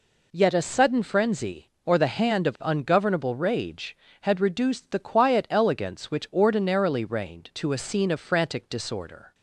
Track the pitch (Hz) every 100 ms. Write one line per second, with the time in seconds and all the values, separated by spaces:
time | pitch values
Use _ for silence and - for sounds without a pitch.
0 | _ _ _ 170 190 175 - - 262 247
1 | 196 196 226 190 104 80 _ _ - 175
2 | 143 - 233 208 156 - 151 156 131 180
3 | 208 180 131 120 175 226 90 80 - -
4 | _ _ - 190 196 175 254 247 _ 196
5 | - 220 262 240 - 196 220 135 95 92
6 | - 151 - 170 214 214 190 190 190 131
7 | 104 113 92 85 - - 151 131 - 202
8 | 196 160 - 175 165 - _ 120 - 107
9 | 85 82 - _